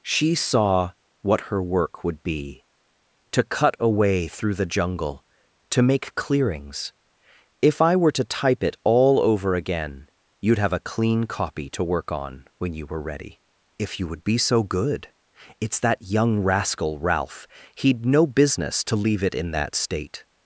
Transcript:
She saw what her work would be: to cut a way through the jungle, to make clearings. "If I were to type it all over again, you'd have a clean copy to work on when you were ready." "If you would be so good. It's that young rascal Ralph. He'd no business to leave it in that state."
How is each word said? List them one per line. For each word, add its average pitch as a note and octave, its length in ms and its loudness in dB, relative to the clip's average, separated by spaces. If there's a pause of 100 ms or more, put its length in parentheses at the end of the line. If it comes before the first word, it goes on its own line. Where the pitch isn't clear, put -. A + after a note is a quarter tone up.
She - 340 0
saw F#2+ 560 2 (300)
what G#2 200 2
her G2 200 -4
work F2+ 420 -2
would E2 200 -4
be: C#2+ 400 -6 (680)
to B2+ 140 0
cut - 360 0
a A#2 80 2
way G2+ 400 2
through G#2 280 -4
the F#2+ 100 0
jungle, E2+ 580 -2 (460)
to B2 140 4
make C3 320 0
clearings. E2+ 760 -4 (720)
"If D3 220 4
I E3+ 120 4
were E3+ 180 4
to C3 100 0
type - 400 0
it E2+ 200 -2
all B2+ 360 6
over G2 340 2
again, D#2 560 -4 (320)
you'd G#2 220 2
have F#2 100 0
a F2+ 120 -4
clean A2+ 400 0
copy D#2 440 -6
to - 140 -4
work E2+ 280 -2
on C2+ 360 -8 (100)
when F2+ 160 -4
you D#2 140 -8
were D#2 160 -8
ready." - 380 -10 (360)
"If - 220 -6
you F#2 80 -4
would E2 160 -10
be A2+ 160 0
so A#2 240 2
good. G#2 460 -4 (500)
It's - 200 -6
that A#2 220 0
young G#2+ 380 0
rascal F#2 580 0
Ralph. D2+ 500 -4 (280)
He'd B2 300 0
no C#3+ 200 4
business C#3 600 0
to - 100 -2
leave G#2 280 0
it F#2+ 120 -2
in E2+ 160 -2
that D2+ 240 -4
state." - 500 -6 (200)